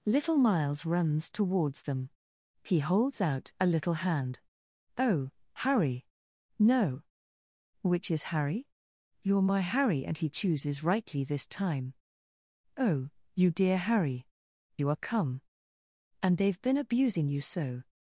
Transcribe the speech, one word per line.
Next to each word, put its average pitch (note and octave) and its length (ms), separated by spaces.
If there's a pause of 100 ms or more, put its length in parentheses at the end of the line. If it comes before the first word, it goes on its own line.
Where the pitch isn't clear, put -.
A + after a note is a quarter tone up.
Little D4 320
Miles D#3+ 460
runs D#3+ 460
towards F3+ 540
them. C3 260 (540)
He E3+ 160
holds G3 420
out C#3+ 380
a F#3 80
little E3+ 260
hand. D#3 460 (580)
"Oh, F3 320 (240)
Harry! E3 520 (520)
No! G#3 460 (760)
which F3 280
is D#3+ 140
Harry? D#3+ 440 (540)
You're G3 220
my G3 180
Harry," F#3+ 420
and E3+ 140
he D#3 120
chooses D3 540
rightly E3+ 400
this C#3+ 220
time. C#3 480 (840)
"Oh, D3 320 (260)
you F3+ 160
dear F#3 260
Harry! F3 480 (540)
You C#3+ 80
are D3+ 80
come! C#3+ 460 (800)
and F3+ 160
they've G3 240
been C4+ 160
abusing A#3+ 500
you C#3+ 140
so!" C3+ 420 (200)